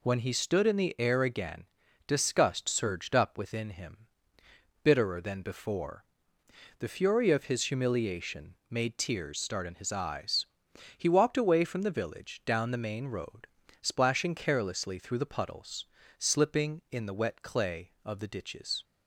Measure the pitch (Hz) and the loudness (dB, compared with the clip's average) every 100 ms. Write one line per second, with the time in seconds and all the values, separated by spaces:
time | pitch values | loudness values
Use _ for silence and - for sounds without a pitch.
0 | 123 123 123 120 - 175 214 202 185 - | 0 0 0 -2 2 4 4 2 0 0
1 | 120 127 131 123 85 85 - _ _ _ | 0 2 2 -2 -6 -10 -16 _ _ _
2 | - 143 - - 113 - - - 113 90 | -2 0 2 4 4 4 -2 0 0 -2
3 | - 131 104 - 98 110 107 95 82 82 | 2 2 2 -2 -6 -6 -8 -10 -14 -16
4 | 113 _ _ _ - - _ _ 151 131 | -20 _ _ _ -20 -20 _ _ 4 4
5 | 101 87 98 98 95 - - 98 73 - | 4 -2 -6 -6 -8 -8 -4 -4 -4 -10
6 | _ _ _ _ _ - - _ 120 - | _ _ _ _ _ -20 -20 _ -10 0
7 | 185 226 226 143 - 127 - 131 127 123 | 2 4 4 4 2 -2 0 0 2 2
8 | 110 87 - - 78 - _ 117 117 - | 0 -4 -8 -10 -14 -20 _ -4 -2 -2
9 | - 107 73 73 - 104 87 90 98 101 | -2 -2 -4 -6 -4 -4 -6 -8 -6 -4
10 | 85 73 - - - _ _ - - - | -4 -6 -2 -2 -2 _ _ -20 -20 -2
11 | 170 180 240 - 214 165 170 180 208 151 | 6 6 6 4 4 4 4 0 -2 -2
12 | 85 - - - - 113 117 120 110 110 | -4 -8 -16 -8 0 0 0 -2 -4 -6
13 | 139 104 76 - - _ - _ - - | -6 -6 -8 -12 -20 _ -20 _ -6 2
14 | 127 131 175 165 - 135 98 90 - 92 | 4 4 -2 -2 0 2 0 -4 -6 -8
15 | - 123 139 - 92 - - - - _ | -4 -2 -2 -4 -4 -6 -12 -14 -14 _
16 | - _ - 147 147 151 151 156 _ 123 | -20 _ 0 2 2 2 -2 -6 _ -6
17 | 104 98 113 - - 123 95 85 87 _ | -6 -2 -2 -2 -4 0 0 -2 -10 _
18 | 104 101 104 98 - - - - - _ | -10 -8 -6 -8 -8 -12 -6 -6 -6 _